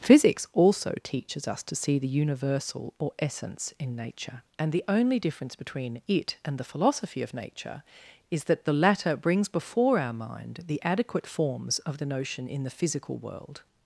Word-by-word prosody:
Physics 275 +5 +9
also 185 +3 +5
teaches - - -6
us - - -4
to - - -8
see 140 -1 +2
the 135 - -2
universal 140 0 -1
or - - -3
essence - - -4
in 125 -5 -5
Nature: 120 +2 -9 0.2
and 155 0 0
the 175 +3 0
only 240 +5 +4
difference 140 - -4
between 125 -4 -8
it 190 -5 0
and 150 -3 -4
the 130 - -6
Philosophy 265 - 0
of - - -6
Nature - - -10 0.5
is 155 -4 -2
that 165 - +2
the 155 - +3
latter 175 0 +5
brings 180 +8 +2
before 235 +7 +3
our 125 -6 -2
mind 115 +8 -10
the 150 -3 -3
adequate 185 +1 0
forms 135 -6 0
of 150 -3 -5
the 150 - -4
notion 135 -1 -4
in 140 +1 -5
the 130 - -6
physical 140 - -3
world. - - -12
150 Hz, 180 wpm, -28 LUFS, 135-180 Hz, 0.5 s, Physics